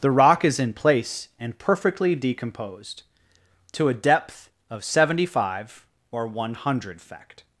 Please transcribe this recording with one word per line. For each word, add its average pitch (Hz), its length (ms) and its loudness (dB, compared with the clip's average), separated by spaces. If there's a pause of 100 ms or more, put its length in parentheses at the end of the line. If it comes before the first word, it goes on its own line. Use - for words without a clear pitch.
The 139 100 2
rock 139 320 6
is 147 160 2
in 120 140 -2
place - 540 0 (120)
and 117 200 -8
perfectly 185 560 0
decomposed 117 880 -8 (720)
to 156 140 0
a 131 60 2
depth 143 560 0 (200)
of 107 140 -12
seventy 165 440 2
five 104 560 -4 (280)
or 117 160 -6
one 113 280 -6
hundred 104 440 -4
fect. - 440 -20 (160)